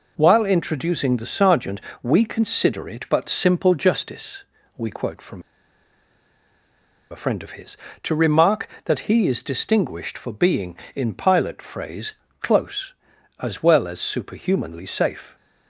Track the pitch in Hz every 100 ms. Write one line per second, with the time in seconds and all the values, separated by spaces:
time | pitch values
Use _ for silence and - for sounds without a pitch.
0 | _ - 156 226 202 180 - 147 165 165
1 | 135 123 113 - 196 165 - 101 - -
2 | 120 170 226 - 226 - 151 101 78 117
3 | - 143 - - 180 180 180 170 190 147
4 | - - - - _ _ _ - 113 -
5 | 110 82 - 95 - _ _ _ _ _
6 | _ _ _ _ _ _ _ _ _ _
7 | _ - 135 104 - - - - - -
8 | - 156 160 151 175 214 - - - 147
9 | - 233 175 120 - 131 - 220 160 85
10 | - - - 104 180 139 90 - - -
11 | 120 - 185 185 95 - - 107 82 87
12 | 113 - _ _ - 214 - - - _
13 | _ _ _ _ 123 98 165 151 90 87
14 | - 127 - - - 185 82 82 95 -
15 | 160 - - _ _ _